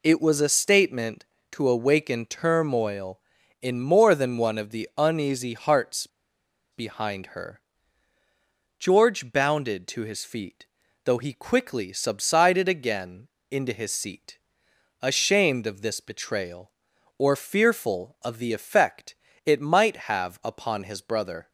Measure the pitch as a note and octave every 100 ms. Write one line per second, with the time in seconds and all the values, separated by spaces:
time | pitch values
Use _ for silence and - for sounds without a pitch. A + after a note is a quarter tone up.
0 | D#3+ D#3+ D#3 D3 D3 - - G3+ F#3+ B2+
1 | A2+ A2 _ _ _ - C#3 A#2+ B2+ D3+
2 | D3+ A#2+ A2+ - E3 E3 D#3 A#2+ G#2+ G2+
3 | F#2+ F#2 _ _ _ _ B2+ B2 C3+ F#3
4 | A3 D3+ B2+ A#2+ A2+ A2 G#2+ A2 G2 -
5 | D#3 E3 C#3+ C3 B2 A2+ - D3 - -
6 | - _ _ _ _ _ _ - A2 -
7 | G#2+ G2 F#2 F2+ F2+ - _ _ _ _
8 | _ _ _ _ _ _ _ _ F3+ F#3+
9 | A#3 G3 B2 C#3 C#3 D3+ B2 G2 F2+ -
10 | A2 G#2 - A#2 F#2 _ - _ _ _
11 | - B2 C3+ - - B3 B3 B2 F#2+ G2
12 | - G2 - D#3+ F3+ F#3 F#3 E3+ A#2+ G2+
13 | F#2 F2+ B2 _ _ C#3 B2+ G#2+ G#2+ -
14 | G#2 F2 - - _ _ _ _ _ _
15 | C3 - - G3+ F3+ B2+ A2 G2 G#2+ -
16 | - G#2+ - G#2+ F2+ F2 F2+ _ _ _
17 | _ _ C#3 C#3 - G3 A3+ - A#2 F#2
18 | F#2+ _ A#2+ A2+ A#2+ G#2+ - G#3 C3+ -
19 | - _ _ _ - D3 D3 F3+ A3 -
20 | - G2+ F2+ F#2 A#2 - - G#2+ F#2+ G2
21 | - A2+ F#2 E2 -